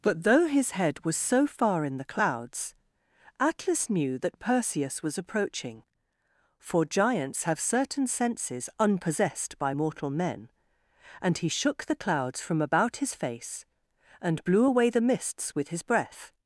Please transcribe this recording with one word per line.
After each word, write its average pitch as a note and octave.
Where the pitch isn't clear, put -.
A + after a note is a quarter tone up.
But E3
though D4
his C#4+
head E3+
was D#3+
so C4
far F#3+
in C3+
the C3
clouds, C3
Atlas D#4+
knew C#3+
that F3
Perseus G#3
was D3+
approaching, C#3+
for E3
giants F#3+
have E3
certain C4
senses A#3
unpossessed G3
by C#3
mortal D3+
men, C#3
and F3
he F3
shook -
the D4+
clouds C3+
from D#3
about E3+
his -
face, -
and E3
blew G3+
away A#3+
the A#3
mists -
with D3
his E3+
breath. -